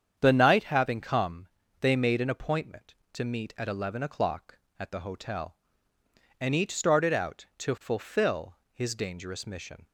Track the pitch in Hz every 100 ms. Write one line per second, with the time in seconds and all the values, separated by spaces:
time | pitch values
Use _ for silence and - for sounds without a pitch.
0 | _ _ 135 131 127 185 - 139 131 113
1 | - 127 92 85 92 _ _ _ 131 131
2 | 120 120 127 127 - 156 - - _ _
3 | _ - 123 120 110 - 110 98 98 113
4 | 147 - 95 80 - _ _ _ 95 95
5 | 92 92 - 95 78 _ _ _ _ _
6 | _ _ _ _ 127 147 202 - 175 151
7 | 165 135 87 - - _ - 123 - 110
8 | - - 208 87 90 _ _ - 120 113
9 | 98 87 92 92 - 92 - 85 85